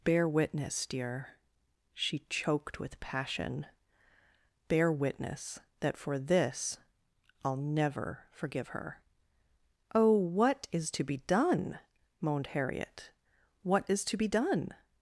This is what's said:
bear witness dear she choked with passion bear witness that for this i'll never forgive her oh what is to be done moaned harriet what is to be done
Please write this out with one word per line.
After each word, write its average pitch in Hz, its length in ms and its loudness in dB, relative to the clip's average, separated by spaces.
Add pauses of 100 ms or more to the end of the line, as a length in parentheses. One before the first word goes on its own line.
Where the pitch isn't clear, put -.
bear 170 240 4
witness 151 600 0
dear 127 500 -6 (560)
she - 340 -4
choked - 520 -2
with - 200 -10
passion - 680 -6 (1000)
bear 165 240 2
witness - 680 -4 (200)
that - 160 0
for 143 220 -4
this 139 640 0 (680)
i'll 135 160 0
never 147 720 0
forgive - 380 -6
her - 360 -10 (920)
oh 220 200 8
what 208 580 2
is 160 200 -2
to - 120 -2
be 135 140 -2
done 233 600 2 (420)
moaned 147 340 0
harriet - 560 -4 (500)
what 190 280 0
is 202 160 0
to - 100 -2
be 214 140 0
done 220 480 0 (260)